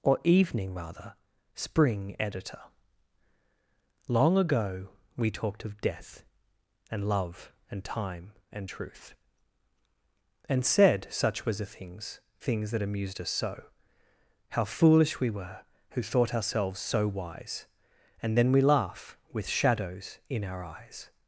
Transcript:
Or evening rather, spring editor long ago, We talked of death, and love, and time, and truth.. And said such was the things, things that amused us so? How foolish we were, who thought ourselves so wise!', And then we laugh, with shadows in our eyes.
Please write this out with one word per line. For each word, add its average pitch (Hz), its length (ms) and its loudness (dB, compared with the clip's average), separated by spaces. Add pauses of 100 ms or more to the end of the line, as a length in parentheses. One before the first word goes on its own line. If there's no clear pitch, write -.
Or 135 200 4
evening 170 500 4
rather, 87 420 -10 (380)
spring 104 640 0
editor 98 400 -6 (1500)
long 135 300 4
ago, 104 520 0 (260)
We 113 160 2
talked - 320 -6
of 104 160 -8
death, - 460 -4 (640)
and 101 180 -2
love, 95 460 -2 (160)
and 98 140 -6
time, 92 500 -6 (180)
and 98 180 -8
truth.. - 480 -12 (1300)
And 131 160 0
said 139 460 4
such - 340 -2
was 104 140 -2
the 104 80 -6
things, - 540 -14 (180)
things 107 320 -2
that 110 100 -2
amused 101 400 -4
us 90 80 -8
so? - 360 -6 (840)
How 113 140 0
foolish 160 560 6
we 123 80 0
were, 98 340 -8 (280)
who 127 100 -2
thought 120 320 2
ourselves 104 460 -2
so 107 280 0
wise!', 95 600 -8 (560)
And 110 140 2
then 123 160 6
we 135 80 8
laugh, 131 560 2 (160)
with 107 140 -4
shadows 98 720 -2 (100)
in 110 160 -2
our 92 180 -6
eyes. - 480 -14 (160)